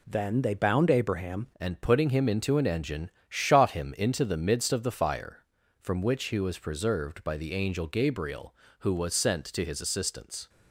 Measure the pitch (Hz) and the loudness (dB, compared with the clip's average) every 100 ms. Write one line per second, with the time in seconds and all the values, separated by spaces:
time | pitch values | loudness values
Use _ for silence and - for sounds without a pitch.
0 | - 107 101 120 131 104 104 117 165 127 | -4 -4 0 0 0 2 4 4 6 4
1 | 107 87 87 92 120 _ 90 87 - 123 | 4 -2 -4 -6 -8 _ -6 -4 4 4
2 | 156 131 135 104 123 143 127 85 76 76 | 4 2 2 0 2 2 2 0 -4 -6
3 | 85 _ _ - - 143 123 85 69 67 | -8 _ _ -6 6 6 6 2 -8 -2
4 | 107 127 120 82 85 120 - 127 120 - | -2 0 -2 0 2 2 2 -2 -2 -2
5 | 78 64 50 - _ _ _ _ - 90 | -2 -2 -8 -18 _ _ _ _ -4 0
6 | 104 131 - 107 95 87 - 76 110 95 | 0 0 -2 -2 -2 -4 -8 -2 -2 -2
7 | 73 - - 78 78 95 98 90 80 107 | -4 -8 -6 -4 -4 -2 -2 -2 -4 -2
8 | 143 110 76 65 - _ - _ 104 90 | -2 -2 -6 -8 -14 _ -20 _ -2 0
9 | 85 - 123 85 - - 82 73 - 98 | -2 0 0 -2 -4 -6 -6 -6 -6 -4
10 | - - - - - _ _ | -4 -8 -14 -16 -16 _ _